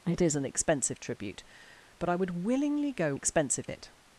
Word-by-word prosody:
It 170 +1 0
is 165 -4 +5
an 140 -2 -1
expensive 125 - +1
tribute; - - -9 0.6
but 170 - -2
I 175 - +3
would 180 -1 -2
willingly 290 +5 +1
go 160 - -1
expensive 135 0 +1
it. - - -11
175 Hz, 170 wpm, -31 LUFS, 160-250 Hz, 0.6 s, is